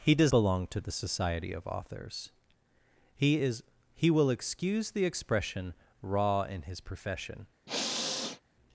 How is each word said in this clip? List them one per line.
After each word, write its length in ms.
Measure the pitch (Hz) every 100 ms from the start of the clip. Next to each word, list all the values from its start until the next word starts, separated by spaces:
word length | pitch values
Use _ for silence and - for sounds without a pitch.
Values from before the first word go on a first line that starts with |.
He 140 | -
does 180 | 151 151
belong 380 | 127 104 92 90
to 140 | 104
the 100 | -
Society 600 | - 98 - 90 82 92
of 120 | 87
Authors. 640 | - 92 - - - - - _ _ _ _ _ _ _ _
He 260 | - 139 151
is 220 | 135 113 _ _ _
he 160 | - 165
will 180 | 156 139
excuse 640 | 120 - - 180 214 214
the 140 | 208
expression 720 | 180 - - 110 - 101 92 - _ _
raw 400 | 95 101 101 98
in 220 | 98 95
his 180 | 80 90
profession. 640 | - 92 101 92 - - 98 _ - - - - - - - - _ _ _